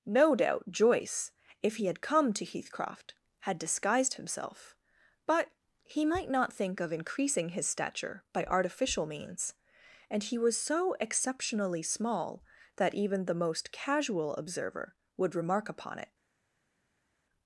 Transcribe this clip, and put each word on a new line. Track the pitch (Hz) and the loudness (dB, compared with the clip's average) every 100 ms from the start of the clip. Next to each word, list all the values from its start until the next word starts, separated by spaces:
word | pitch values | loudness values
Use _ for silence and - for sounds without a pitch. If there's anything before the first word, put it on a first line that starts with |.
No | - 220 311 | 2 6 6
doubt | 214 - 67 - | 6 4 2 -4
Joyce, | 180 226 220 - - - _ _ - | 4 6 6 0 -6 -8 _ _ -2
if | 208 | -2
he | 220 | 0
had | 190 165 | -2 -2
come | - 311 269 | 2 4 4
to | 202 | 0
Heathcroft, | 170 - - - - - - - _ _ | -4 -8 -10 -6 -6 -6 -20 -20 _ _
had | - 180 | -4 -2
disguised | 160 - 196 247 262 | -2 0 4 4 2
himself, | - - - - - - _ _ _ _ _ - | -2 -8 -6 -8 -10 -20 _ _ _ _ _ 2
but | 330 - _ _ _ | 2 2 _ _ _
he | _ 302 | _ 0
might | 302 349 - | 2 2 0
not | 277 - | 0 0
think | - 190 185 | -2 -4 -2
of | 170 | -4
increasing | 160 160 - 277 - 165 | -4 -4 -2 0 0 -2
his | 175 - | -2 -2
stature | - 156 - - - _ | -2 -4 -4 -8 -10 _
by | 185 | -6
artificial | - 185 180 - 262 - | 2 2 2 0 -2 0
means, | 151 147 - 180 - - _ _ - - _ | -2 -6 -10 -6 -8 -8 _ _ -20 -20 _
and | 214 | -4
he | 208 233 | -2 2
was | 233 226 | 2 2
so | - 311 370 - | 0 0 0 0
exceptionally | 226 - 262 262 - 214 196 170 | -2 0 -2 -2 -2 0 0 -2
small | 160 - 220 196 - - - - - - | -4 -2 -2 -2 -4 -8 -16 -20 -20 0
that | 185 | 2
even | - 202 190 | 2 0 0
the | 185 | 0
most | 170 170 160 - | 2 0 0 -6
casual | - - 294 277 185 151 | -8 0 0 2 0 0
observer | - 156 165 95 - - _ _ - | -4 -4 -4 -4 -6 -10 _ _ -2
would | 185 | 0
remark | 170 165 196 - | 0 0 0 -2
upon | - - - | -10 -10 -10
it. | - _ _ _ _ _ _ _ _ _ _ _ _ _ | -12 _ _ _ _ _ _ _ _ _ _ _ _ _